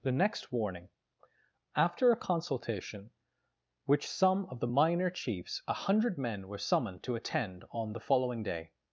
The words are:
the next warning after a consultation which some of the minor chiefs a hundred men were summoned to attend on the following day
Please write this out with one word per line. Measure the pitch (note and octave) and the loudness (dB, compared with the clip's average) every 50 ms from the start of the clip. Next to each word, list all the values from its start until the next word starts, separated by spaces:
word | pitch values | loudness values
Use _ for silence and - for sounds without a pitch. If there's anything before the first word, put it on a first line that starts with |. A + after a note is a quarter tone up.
| - | 2
the | C3+ | 2
next | B2 C3+ F3+ G#3+ - - - - | 2 4 2 2 0 -4 -8 -2
warning | - A#2+ G#2+ G2 F#2 G2+ F#2 - _ _ _ _ _ _ _ _ _ _ _ _ _ _ _ _ _ | -2 0 0 0 -2 -6 -12 -14 _ _ _ _ _ _ _ _ _ _ _ _ _ _ _ _ _
after | D3+ D3+ C#3+ - - C4 B3 | 2 2 2 2 4 4 4
a | A3+ | 4
consultation | A#3 - - F3 E3 - - C#3 A#2+ - - A2 F#2+ - - - G2+ G2+ A2+ _ _ _ _ _ _ _ _ _ _ _ _ _ _ _ | 4 0 -2 -2 -2 0 -2 -2 -2 0 -2 -4 -4 -4 -8 -10 -10 -12 -14 _ _ _ _ _ _ _ _ _ _ _ _ _ _ _
which | - C#3+ D3 - | 2 2 2 2
some | - - - F#3+ F#3 F#3+ G3 F#3+ - | -8 0 2 4 4 4 2 -2 -4
of | B2+ A#2 | -4 -4
the | - | -2
minor | A#2+ A#2+ C3+ D#3 E3 E3+ F3 F#3 F3+ | 0 4 4 4 4 2 2 0 -2
chiefs | F#3 - - C3+ G2+ F2+ F2 - - - _ - | -2 -2 -4 -2 -2 -4 -4 -8 -10 -8 _ -4
a | - | -4
hundred | - - - G3+ A3 A3 A#3+ F3+ C#3 | -2 2 2 2 4 4 2 0 -2
men | C3 A#2 G#2+ G2 F#2+ F#2+ | -2 -2 -2 -4 -6 -8
were | G2+ F#2+ | -8 -8
summoned | - - F3+ D#3+ B2+ G2+ F#2 F2+ - | 0 2 2 2 2 -2 -6 -6 -4
to | - A#2+ | -4 -4
attend | A2+ - - - D3+ A#2 F#2+ F#2 F2+ - - | -4 -4 -2 -2 -2 -2 -2 -6 -12 -14 -6
on | - A#2 A2+ G#2+ | -4 -4 -4 -2
the | G#2 - | -4 -8
following | - - C#3 B2+ C3 B2 A#2+ A#2 | 2 2 2 2 4 0 -2 -2
day | G#2 G2 F2 E2 E2 - _ _ _ _ | -2 -2 -2 -4 -6 -10 _ _ _ _